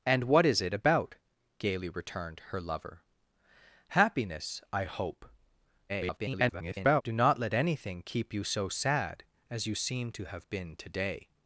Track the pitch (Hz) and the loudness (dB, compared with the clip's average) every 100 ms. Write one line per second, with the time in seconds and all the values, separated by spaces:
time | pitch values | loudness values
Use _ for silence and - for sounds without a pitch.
0 | - 131 123 151 170 110 90 101 143 160 | 2 2 6 6 8 4 0 2 4 4
1 | - - _ _ _ _ 104 92 90 85 | 2 -10 _ _ _ _ -2 0 -4 -6
2 | - 95 85 80 - 98 82 80 82 87 | -8 -6 -8 -10 -8 -6 -4 -4 -6 -16
3 | _ _ _ _ _ - - - _ 175 | _ _ _ _ _ -20 -20 -20 _ 4
4 | 214 - 104 78 - - - 98 95 - | 4 4 -4 -6 -8 -10 -4 -2 -2 -2
5 | 92 - - - _ _ _ _ _ 98 | -4 -4 -20 -20 _ _ _ _ _ -4
6 | 90 - 110 98 123 90 85 98 131 147 | -2 -4 -4 -2 -4 -4 -8 0 4 4
7 | 120 113 131 143 113 110 165 151 101 90 | 2 4 4 4 2 2 2 0 -4 -8
8 | - 120 110 104 98 107 95 - 135 143 | -4 -4 -2 -4 -2 -2 -2 0 0 0
9 | 92 - - _ _ 117 110 104 - 127 | -2 -8 -18 _ _ -6 -4 -2 -2 -4
10 | 117 - 95 90 _ 98 87 76 85 92 | -6 -8 -8 -10 _ -6 -6 -12 -8 -4
11 | 98 78 - _ | -2 -4 -12 _